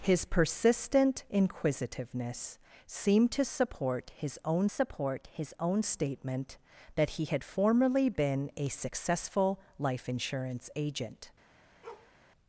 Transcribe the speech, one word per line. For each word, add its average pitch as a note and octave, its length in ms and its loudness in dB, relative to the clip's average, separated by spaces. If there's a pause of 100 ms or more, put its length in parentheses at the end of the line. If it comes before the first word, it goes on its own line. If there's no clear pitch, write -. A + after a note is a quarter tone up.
His F#3 240 2
persistent B3+ 1040 2
inquisitiveness B2+ 1300 -2 (300)
seemed G#3+ 460 4
to C#4 120 2
support - 720 -2
his - 280 -6
own F3 280 2
support C#3+ 680 -2
his - 260 -8
own F#3+ 260 0
statement C3 760 -4 (380)
that D3+ 140 2
he - 160 -4
had C#3+ 180 -4
formerly B3+ 680 2
been C#3 460 0
a C#3+ 120 -2
successful - 920 -2 (180)
life C3 300 -2
insurance B2+ 680 -6
agent. C#3 560 -6 (1200)